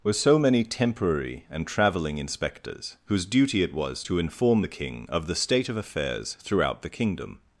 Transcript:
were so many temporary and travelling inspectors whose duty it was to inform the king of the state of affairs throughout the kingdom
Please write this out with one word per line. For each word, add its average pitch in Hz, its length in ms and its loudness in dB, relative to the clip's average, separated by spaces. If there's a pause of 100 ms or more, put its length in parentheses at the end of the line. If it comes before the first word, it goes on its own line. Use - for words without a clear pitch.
were 104 100 2
so 151 260 6
many 127 240 4
temporary 85 840 -2
and 80 180 -6
travelling 87 500 0
inspectors - 880 -8
whose 95 220 0
duty 123 340 2
it 85 120 0
was 69 300 -4
to 90 180 -2
inform 110 440 2
the 90 80 -2
king 60 400 -8
of 80 180 -2
the 85 80 -4
state 127 340 0
of 120 80 -6
affairs 65 680 -6
throughout 76 400 0
the - 80 -10
kingdom 64 500 -4 (200)